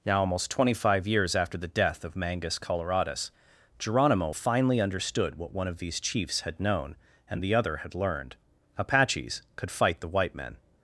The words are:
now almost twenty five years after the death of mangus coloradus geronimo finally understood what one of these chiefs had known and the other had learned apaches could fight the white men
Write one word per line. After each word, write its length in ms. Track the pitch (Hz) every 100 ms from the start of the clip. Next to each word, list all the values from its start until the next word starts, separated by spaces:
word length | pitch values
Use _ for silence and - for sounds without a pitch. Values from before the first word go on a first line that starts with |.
now 160 | 104 98
almost 280 | 95 90 -
twenty 240 | - 127
five 320 | 110 110 98
years 300 | 95 107 90
after 220 | 95 85 87
the 100 | 85
death 360 | 110 90 -
of 120 | 85
mangus 420 | 92 87 90 85 -
coloradus 760 | - 87 85 92 80 - - _ _ _ _ _
geronimo 560 | 110 117 147 101 80
finally 480 | 76 123 120 131 123
understood 560 | 98 92 - - 85 76
what 180 | 85
one 140 | 95 92
of 100 | 82
these 220 | 87 -
chiefs 420 | - 120 85 -
had 180 | 82 80
known 360 | 101 92 69 71 _ _ _
and 140 | -
the 100 | 95
other 240 | 113 104 76
had 160 | 78
learned 420 | 82 95 73 65 - _ _ _ -
apaches 640 | - 135 131 78 58 - _ -
could 140 | 101
fight 300 | - 101 85
the 80 | 85
white 260 | 95 87
men 220 | 71 64 55 _ _